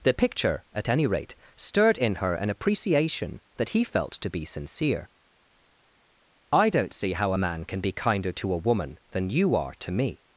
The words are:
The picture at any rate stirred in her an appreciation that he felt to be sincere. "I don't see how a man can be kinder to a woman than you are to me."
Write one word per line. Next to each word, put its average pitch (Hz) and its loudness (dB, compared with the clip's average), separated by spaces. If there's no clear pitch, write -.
The 127 4
picture - 0
at 104 -4
any 135 2
rate 85 -2
stirred 214 4
in 110 2
her 90 0
an 98 -2
appreciation 160 0
that 117 -2
he 226 2
felt 85 -2
to - -4
be 80 -4
sincere. 90 -2
"I 202 6
don't 120 0
see 92 0
how 95 0
a 95 2
man 82 -2
can 98 -6
be 92 -2
kinder 98 0
to 95 -2
a 85 -2
woman 90 0
than 92 -2
you 160 2
are 69 -2
to - -6
me." 104 -2